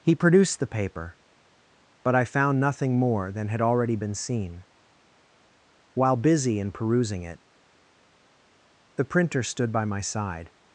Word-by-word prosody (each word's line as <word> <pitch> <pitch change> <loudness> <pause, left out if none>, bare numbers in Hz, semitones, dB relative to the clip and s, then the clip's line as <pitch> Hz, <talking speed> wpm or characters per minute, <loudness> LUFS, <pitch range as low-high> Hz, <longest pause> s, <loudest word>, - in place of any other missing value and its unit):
He 165 -1 +5
produced 175 +4 +5
the 140 - -2
paper, 90 -7 -7 0.8
but 125 0 +2
I 125 -1 +4
found 140 +2 +1
nothing 135 -2 0
more 110 -7 0
than 105 +1 -6
had 115 +2 -3
already 120 0 +2
been 105 -1 -6
seen. 95 -6 -6 1.3
While 130 0 +3
busy 130 -4 +2
in 100 0 -5
perusing 110 -4 -1
it, 85 -1 -13 1.6
the 140 - 0
printer 155 -2 +1
stood 120 +1 -3
by 110 -1 -1
my 100 -1 -4
side. 95 -4 -6
115 Hz, 140 wpm, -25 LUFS, 100-130 Hz, 1.6 s, He